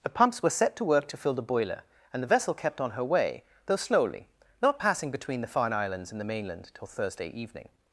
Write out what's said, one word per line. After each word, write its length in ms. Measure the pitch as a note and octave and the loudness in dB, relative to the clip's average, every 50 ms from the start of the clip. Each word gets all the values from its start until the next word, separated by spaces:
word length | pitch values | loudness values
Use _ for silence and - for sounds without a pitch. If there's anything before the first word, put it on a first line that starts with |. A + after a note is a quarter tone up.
| - | -4
The 60 | - | -4
pumps 320 | - - A#3+ B3 A#3 - | 6 6 6 6 6 0
were 80 | - E3 | 0 0
set 260 | - - A3 - - | 4 4 2 2 2
to 60 | - A#3 | -2 2
work 240 | E3+ D3 C#3+ C#3 - | 4 4 4 2 0
to 80 | - | -14
fill 160 | - - D3 C3 | -4 -2 -2 -2
the 80 | B2 | -2
boiler, 420 | A#2 - B2+ A#2 A2 F#2 E2+ - _ _ _ _ _ _ - | -2 0 0 0 0 0 -4 -8 _ _ _ _ _ _ -8
and 80 | B2+ B2 | -6 2
the 40 | |
vessel 260 | A#2 A3 B3+ - - D#3+ | 4 4 4 4 0 -4
kept 280 | - - D3+ - - | -2 -4 -4 -2 -2
on 100 | C3+ A#2+ | -6 -6
her 120 | G2 A#2+ B2 | -4 -4 -2
way, 400 | C3 F3 E3+ A2+ D2+ A#1+ - _ _ _ _ _ | 2 2 2 2 0 -2 -6 _ _ _ _ _
though 80 | - G3 | -2 -2
slowly, 520 | F#3+ - - B3 F3 B2+ F#2+ C2+ - - _ _ _ _ _ _ _ | -2 0 2 4 4 4 2 -2 -8 -14 _ _ _ _ _ _ _
not 180 | - C#4 C#4+ | 2 2 2
passing 340 | C#4+ F#3+ G#3 F3+ - D#3+ C#3+ | 4 0 0 0 0 -2 -6
between 300 | B2+ - - - C3 B2 | -6 -6 -4 -4 -4 -4
the 60 | A2+ | -4
Farne 260 | - - C#3 A#2+ A2+ | -2 0 0 0 2
Islands 380 | A2+ G#2 G#2 G2 F#2 F#2 F#2 - | 0 0 0 -2 -4 -6 -6 -8
and 80 | A2 G#2+ | -8 -6
the 60 | G#2 | -4
mainland 460 | G#2+ A2 A2 G#2 F#2+ E2+ F2+ - - | -4 -4 -4 -4 -6 -8 -10 -12 -18
till 140 | _ - G#2+ | _ -16 -16
Thursday 420 | - - - G#2 F#2+ - - F2+ E2 | -10 -4 -4 -4 -2 -2 -6 -8 -8
evening. 400 | - A#2 A#2 A2 - E2 - - _ _ _ _ | -6 -8 -10 -8 -10 -16 -16 -16 _ _ _ _